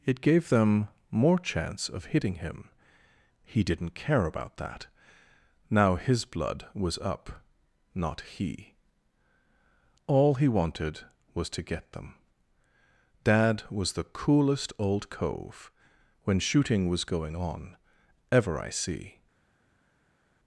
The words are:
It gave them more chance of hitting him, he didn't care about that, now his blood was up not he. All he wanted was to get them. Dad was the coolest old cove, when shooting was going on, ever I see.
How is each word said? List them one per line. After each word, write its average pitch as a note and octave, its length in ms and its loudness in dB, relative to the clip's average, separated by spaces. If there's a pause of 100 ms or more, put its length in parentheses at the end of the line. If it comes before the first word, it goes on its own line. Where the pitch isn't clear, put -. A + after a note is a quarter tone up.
It C3 160 0
gave D#3+ 280 4
them G#2+ 380 4 (220)
more D3 300 4
chance E2 500 -6
of - 160 -8
hitting A#2 300 -2
him, - 340 -12 (760)
he - 200 0
didn't E2+ 280 -2
care C3 340 0
about - 320 -6
that, - 300 -10 (840)
now G2+ 260 6
his A#2 300 0
blood - 480 -6
was F2+ 260 -2
up - 440 -8 (500)
not E2+ 280 -4
he. - 540 -10 (1300)
All C#3+ 280 6
he C#3+ 120 2
wanted E2 540 0 (320)
was E2+ 180 -4
to - 100 -6
get - 300 -10
them. - 240 -14 (1080)
Dad A2 460 4
was G2 240 -4
the - 100 -4
coolest C#3+ 760 0
old G2+ 300 0
cove, G1+ 640 -8 (520)
when F#2+ 160 2
shooting A2 480 2
was F2 160 0
going D#2+ 320 -4
on, F2 420 -8 (540)
ever G2+ 280 2
I - 100 -8
see. - 520 -8 (1300)